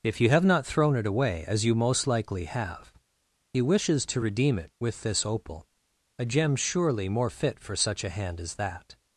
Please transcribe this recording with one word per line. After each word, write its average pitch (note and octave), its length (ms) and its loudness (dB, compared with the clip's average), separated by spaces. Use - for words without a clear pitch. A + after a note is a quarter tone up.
If A2+ 160 -4
you A#2 120 6
have D#3+ 120 6
not F3+ 220 4
thrown D3+ 300 4
it A2+ 100 -2
away, G2+ 400 0
as G#2 180 0
you A#2 120 4
most A#2+ 320 2
likely G#2+ 380 -2
have, F#2 460 -8
he B2+ 80 2
wishes D#3 460 2
to - 140 -2
redeem A#2 380 2
it D#2+ 220 -10
with A#2 220 -4
this A2 240 -2
opal.... G#2+ 400 -8
a B2+ 60 -4
gem C#3 320 2
surely B2+ 540 0
more A#2 180 0
fit - 340 -2
for G2+ 160 -8
such - 280 -2
a G2 60 -4
hand F2 300 -6
as F2 160 -10
that. F#2 420 -8